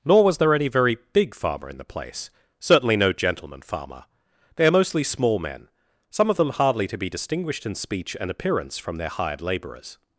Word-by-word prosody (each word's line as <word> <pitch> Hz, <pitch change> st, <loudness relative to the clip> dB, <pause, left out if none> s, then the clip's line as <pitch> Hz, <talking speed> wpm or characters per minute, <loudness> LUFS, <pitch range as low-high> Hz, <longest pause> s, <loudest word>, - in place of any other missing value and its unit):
Nor 195 Hz, +9 st, +8 dB
was 190 Hz, -5 st, +3 dB
there 155 Hz, -1 st, +5 dB
any 145 Hz, -1 st, +2 dB
very 125 Hz, -3 st, +2 dB, 0.2 s
big 205 Hz, -1 st, +3 dB
farmer 65 Hz, -, -5 dB
in 70 Hz, -, -14 dB
the 70 Hz, -, -15 dB
place, -, -, -10 dB, 0.3 s
certainly 115 Hz, -3 st, +5 dB
no 95 Hz, -2 st, +4 dB
gentleman -, -, -4 dB
farmer; 65 Hz, -2 st, -10 dB, 0.5 s
they 160 Hz, -1 st, +5 dB
are -, -, +7 dB
mostly 185 Hz, -4 st, +3 dB
small 120 Hz, -6 st, 0 dB
men, 70 Hz, -6 st, -10 dB, 0.4 s
some 215 Hz, +1 st, +2 dB
of 210 Hz, -, +1 dB
them 165 Hz, -4 st, +2 dB
hardly 130 Hz, -8 st, +1 dB
to -, -, -8 dB
be 95 Hz, -1 st, -4 dB
distinguished 155 Hz, -, -5 dB
in 100 Hz, -4 st, -6 dB
speech 95 Hz, -4 st, -6 dB
and -, -, -5 dB
appearance -, -, -3 dB
from 85 Hz, -, -8 dB
their 80 Hz, -1 st, -5 dB
hired -, -, -5 dB
labourers. 90 Hz, +1 st, -7 dB
125 Hz, 200 wpm, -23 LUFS, -, 0.5 s, Nor